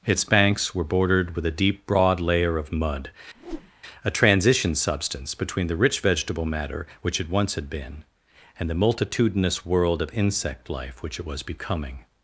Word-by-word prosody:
Its - - +2
banks 100 -1 +4
were 90 - -2
bordered 95 +1 +1
with 85 - -5
a 80 -1 -2
deep, 100 +1 +1
broad 95 -2 +3
layer 85 -1 +1
of 75 -1 -7
mud, 80 -5 -4 0.9
a - - 0
transition 100 -3 +5
substance 70 -1 -2
between 95 -3 -3
the 85 -1 -3
rich - - +3
vegetable 80 0 0
matter 75 -2 -5
which - - -1
it 80 - -6
once 100 0 0
had 70 - -8
been, 75 0 -10 0.5
and 80 - -4
the 85 - -3
multitudinous 105 -3 +1
world 85 -2 +1
of - - -6
insect 100 -3 -2
life 65 -1 -9
which - - -7
it - - -9
was - - -8
becoming. 65 -4 -7
85 Hz, 170 wpm, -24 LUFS, 80-100 Hz, 0.9 s, transition